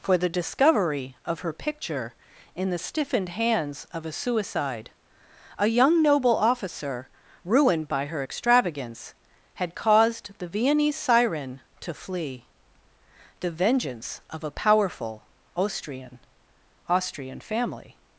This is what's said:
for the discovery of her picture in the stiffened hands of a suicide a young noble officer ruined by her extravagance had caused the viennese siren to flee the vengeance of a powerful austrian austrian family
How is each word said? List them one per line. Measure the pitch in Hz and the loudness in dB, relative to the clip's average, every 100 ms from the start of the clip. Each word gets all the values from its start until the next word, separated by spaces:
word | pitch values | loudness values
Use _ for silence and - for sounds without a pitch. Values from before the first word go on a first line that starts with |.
for | - 180 | 2 2
the | 175 | 2
discovery | 175 170 - 285 269 175 143 131 - | -2 -6 2 4 4 0 -2 -6 -10
of | - 165 | -8 -4
her | 170 | -6
picture | 151 302 302 - 143 117 _ _ - - | -4 -6 -6 -6 -4 -6 _ _ -20 -16
in | - 190 | -4 -2
the | 180 | -2
stiffened | - - 285 226 180 | -4 -4 -2 -2 -2
hands | 175 233 214 147 143 - | -2 0 0 -2 -8 -10
of | 165 | -8
a | 160 | -8
suicide | - 247 233 196 170 143 117 - _ _ _ _ - - - | -6 -2 -2 -2 -4 -4 -6 -10 _ _ _ _ -20 -20 -2
a | 214 | 0
young | 226 277 339 | 4 4 6
noble | 302 285 240 | 6 4 4
officer | 226 220 247 180 - 143 123 131 _ _ - | 4 2 0 -4 -6 -6 -6 -10 _ _ -16
ruined | 175 240 277 165 151 | 2 4 4 2 0
by | 139 143 | -2 -2
her | 156 | -4
extravagance | 135 - 240 240 196 143 120 113 - _ _ _ _ | -6 -4 4 4 4 -4 -8 -10 -18 _ _ _ _
had | - 175 | -6 -6
caused | - 220 214 226 226 - - | -2 4 6 6 0 -14 -10
the | 175 | -6
viennese | 196 254 302 302 285 | 0 2 4 2 0
siren | - 233 240 156 135 131 _ _ | 4 4 4 0 -6 -10 _ _
to | - | -10
flee | - - 185 151 127 _ _ _ _ _ _ _ - - _ | -10 -6 -4 -4 -8 _ _ _ _ _ _ _ -20 -20 _
the | 175 | -6
vengeance | 160 190 262 151 120 - - _ | 0 2 2 0 -6 -10 -14 _
of | 156 | -8
a | 151 | -8
powerful | - 214 214 190 - 113 110 _ _ _ | -2 4 4 4 -2 -8 -8 _ _ _
austrian | - 196 - - 131 127 123 _ _ _ _ _ _ - | -4 -2 -4 -8 -10 -12 -18 _ _ _ _ _ _ 0
austrian | 180 180 - 131 131 | 0 0 -8 -10 -10
family | - 220 233 123 113 - _ | -6 -4 -2 -6 -14 -20 _